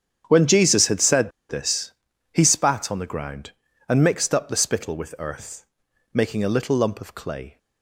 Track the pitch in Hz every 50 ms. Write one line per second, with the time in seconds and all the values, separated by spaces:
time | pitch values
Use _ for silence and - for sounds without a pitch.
0 | _ _ _ _ _ _ 156 165 160 147 190 202 196 156 - 107 - - 110 95
1 | - - 147 139 110 101 _ _ _ _ 71 71 - - - - - - _ _
2 | _ _ _ _ _ _ _ - 165 143 - - - 143 135 - - - 101 92
3 | 90 87 - 80 73 71 69 69 71 - _ _ _ _ _ _ _ - 127 135
4 | 151 175 170 - - - - 139 - - 117 - - - - - - - 82 80
5 | 80 - - - 82 76 71 - - - - - _ _ _ _ _ _ _ _
6 | _ _ _ - 113 - - 107 101 101 110 127 - - 143 123 113 110 104 -
7 | 95 - _ - - - 76 67 65 69 _ _ _ _ _ _